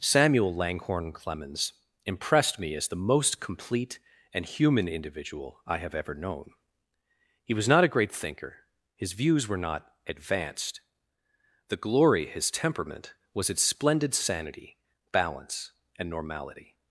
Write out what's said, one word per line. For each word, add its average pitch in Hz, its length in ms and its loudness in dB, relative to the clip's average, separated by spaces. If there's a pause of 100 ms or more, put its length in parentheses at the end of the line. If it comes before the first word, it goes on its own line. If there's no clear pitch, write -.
Samuel 139 480 6
Langhorne 87 600 -2
Clemens 76 600 -8 (340)
impressed 131 500 2
me 80 160 -4
as 76 140 -4
the - 80 -4
most 123 440 2
complete - 600 -6 (340)
and - 140 -4
human 135 400 4
individual 76 800 -8
I 85 100 -2
have 85 160 -6
ever 78 220 -6
known. 82 380 -8 (880)
He 120 100 -4
was 107 140 0
not 156 160 8
a 170 100 2
great 110 180 2
thinker; - 520 -10 (320)
his 90 180 -6
views 135 340 2
were 98 140 -2
not 80 320 -4 (140)
"advanced". - 760 -4 (840)
The 101 100 -4
glory 117 480 4
his - 240 -4
temperament 76 640 -4 (220)
was 101 160 0
its 92 100 0
splendid 147 540 2
sanity, - 640 -6 (320)
balance, 80 600 -2 (280)
and 90 100 -4
normality. 78 680 -8 (120)